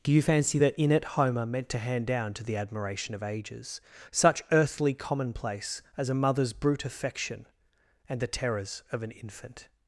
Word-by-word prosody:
Do 145 - +1
you 150 0 +7
fancy 150 -1 +4
that 145 -1 +5
in 150 -2 +3
it 155 - +5
Homer 125 -5 +1
meant 125 +2 -4
to 125 - -2
hand 120 0 -3
down 115 -5 -1
to 110 +1 -10
the 110 -2 -3
admiration 105 +1 -5
of 105 - -8
ages 105 +1 -7 0.3
such - - +6
earthly 150 -3 +4
commonplace 120 -8 -4
as 135 -2 -2
a 130 - +1
mother's 135 -2 +2
brute 145 +5 0
affection, 135 - -5 0.6
and 130 -3 -4
the 125 - -1
terrors 105 -7 -3
of 120 -2 -4
an 110 - -7
infant? 120 +2 -15
125 Hz, 180 wpm, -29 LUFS, 110-140 Hz, 0.6 s, you